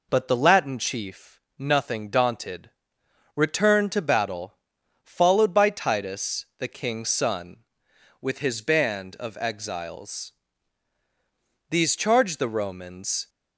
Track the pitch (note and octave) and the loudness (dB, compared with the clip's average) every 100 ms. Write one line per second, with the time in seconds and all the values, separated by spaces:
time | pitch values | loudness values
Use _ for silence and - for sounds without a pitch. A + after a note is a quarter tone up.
0 | _ C3 - B2 D3+ F#3+ C#3+ B2+ - A#2+ | _ -2 2 4 6 6 4 -6 -4 -4
1 | G2 - - _ _ - C#3 C#3+ - A2+ | -6 -12 -20 _ _ -10 0 0 0 -6
2 | G#2+ B2+ B2 A2+ G2+ F2+ - _ _ _ | 0 2 2 -2 -10 -10 -14 _ _ _
3 | _ _ _ - D#3 - G#3 G#3 G3+ G#3 | _ _ _ -2 -2 2 4 4 2 -4
4 | D3 A#2 G2 F2+ F#2 _ _ _ _ _ | 0 0 0 -6 -10 _ _ _ _ _
5 | _ - F3 G3 G#3+ F3 G#3 G3+ C#3 G#2+ | _ 2 4 6 4 4 4 2 -2 0
6 | G2 G2 - - - _ B2+ - B2+ A2+ | -2 -8 -8 -8 -12 _ -10 -6 -6 -4
7 | A2+ - B2+ F#2+ F2 F2 _ _ _ _ | -4 -2 0 -2 -8 -18 _ _ _ _
8 | _ _ C3+ C3 C#3+ A2 G#2+ D#3 B2 G2+ | _ _ -6 -2 -4 -4 0 2 2 -2
9 | F#2+ - A#2 G2 A2+ G#2 G#2 F2+ E2+ E2 | -10 -10 -10 -6 -6 -6 -8 -8 -8 -12
10 | - - - _ _ _ _ _ _ _ | -14 -14 -14 _ _ _ _ _ _ _
11 | _ _ _ _ _ _ _ E3+ D#3+ - | _ _ _ _ _ _ _ 0 0 0
12 | G#3 A#3+ G#3 D3+ B2 A2 G2+ F#2 F2+ F2+ | 4 4 4 -2 -2 0 -4 -6 -12 -12
13 | F#2+ - - _ _ | -8 -8 -8 _ _